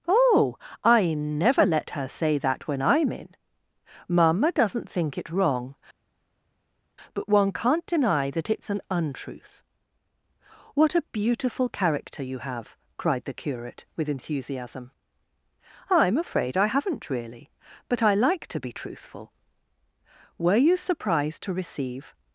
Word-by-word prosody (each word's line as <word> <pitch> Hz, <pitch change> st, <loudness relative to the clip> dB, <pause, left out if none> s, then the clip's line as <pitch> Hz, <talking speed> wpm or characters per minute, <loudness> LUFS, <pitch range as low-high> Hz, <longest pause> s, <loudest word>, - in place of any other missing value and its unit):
"Oh, 475 Hz, +6 st, +5 dB, 0.3 s
I 225 Hz, -8 st, +6 dB
never 150 Hz, -, +3 dB
let 160 Hz, -4 st, 0 dB
her 140 Hz, -2 st, -4 dB
say 155 Hz, +2 st, 0 dB
that 130 Hz, -1 st, -2 dB
when 140 Hz, -3 st, -2 dB
I'm 295 Hz, -, +3 dB
in. -, -, -11 dB, 0.7 s
Mamma 175 Hz, -, +4 dB
doesn't 240 Hz, -, 0 dB
think 160 Hz, -6 st, -3 dB
it -, -, -6 dB
wrong, 140 Hz, -8 st, 0 dB, 1.4 s
but -, -, -5 dB
one 200 Hz, -1 st, +4 dB
can't 295 Hz, -, 0 dB
deny 200 Hz, -, +1 dB
that 165 Hz, +8 st, -4 dB
it's 220 Hz, -, -2 dB
an 200 Hz, -1 st, -2 dB
untruth." 165 Hz, -6 st, -5 dB, 1.1 s
"What 310 Hz, +3 st, +4 dB
a 345 Hz, -, +2 dB
beautiful 240 Hz, +3 st, 0 dB
character 160 Hz, -, -2 dB
you 130 Hz, 0 st, -6 dB
have!" 125 Hz, -3 st, -8 dB, 0.2 s
cried 140 Hz, -7 st, -1 dB
the 135 Hz, -, -8 dB
curate, 120 Hz, -4 st, -7 dB
with 155 Hz, -2 st, -3 dB
enthusiasm. 130 Hz, -3 st, -6 dB, 1.0 s
"I'm 305 Hz, -, +4 dB
afraid 130 Hz, -, -2 dB
I 195 Hz, +2 st, +5 dB
haven't 275 Hz, -, -1 dB
really; 120 Hz, +2 st, -7 dB, 0.4 s
but 245 Hz, -1 st, -1 dB
I 210 Hz, -2 st, +5 dB
like 275 Hz, -, +1 dB
to 155 Hz, -, -4 dB
be 125 Hz, -1 st, -8 dB
truthful." -, -, -11 dB, 1.1 s
"Were 180 Hz, +7 st, +3 dB
you 330 Hz, +7 st, +6 dB
surprised 175 Hz, -, -1 dB
to 190 Hz, -, -3 dB
receive 140 Hz, -8 st, -5 dB
170 Hz, 135 wpm, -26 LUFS, -, 1.4 s, I